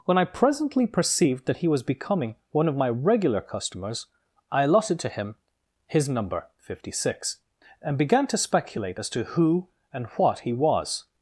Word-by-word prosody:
When 180 0 +4
I 180 - +5
presently 275 - +2
perceived 170 -8 +2
that - - -1
he 175 - -1
was 145 -6 +2
becoming 140 - -2 0.2
one 155 +1 +3
of 155 - 0
my 135 -2 +1
regular 130 - +2
customers, 100 +8 -7 0.4
I 140 - +3
allotted 180 +3 +4
to - - -3
him 105 0 -7 0.5
his 155 -3 +1
number, 115 -8 -3
Fifty - - -12
Six, - - -2 0.4
and 145 -2 -3
began 245 - +4
to 230 - -1
speculate 140 - -1
as 110 - -5
to 120 - -3
who 170 +5 +2 0.2
and 125 -3 -7
what - - +3
he 120 - -4
was. 150 +6 +1
155 Hz, 170 wpm, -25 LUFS, 120-185 Hz, 0.5 s, I